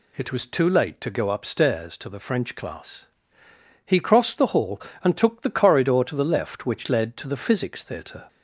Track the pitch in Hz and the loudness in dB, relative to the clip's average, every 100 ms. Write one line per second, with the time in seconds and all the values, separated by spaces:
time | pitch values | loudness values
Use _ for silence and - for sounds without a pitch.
0 | _ - 127 127 - - 170 185 98 - | _ -10 -6 -6 -6 0 2 4 2 -4
1 | - 104 101 104 - - 151 82 85 - | -6 -2 -2 -4 -6 0 2 2 -8 -14
2 | - 98 - 123 123 - 90 78 - - | -14 -14 -6 -4 -4 -8 -10 -12 -16 -20
3 | _ _ _ _ _ _ _ _ _ 180 | _ _ _ _ _ _ _ _ _ 0
4 | - 233 233 - 269 165 95 101 - - | 6 4 4 -2 0 0 -2 -8 -12 0
5 | 180 175 226 226 233 - 202 147 131 127 | 0 2 0 0 -6 4 6 6 4 2
6 | 123 143 147 143 78 - 127 113 - 120 | 0 -2 0 0 -2 -8 -6 -4 0 0
7 | 113 - 135 135 - 214 - - - 82 | 0 -6 -8 -6 0 0 -2 -10 -12 -12
8 | - - - _ | -12 -18 -20 _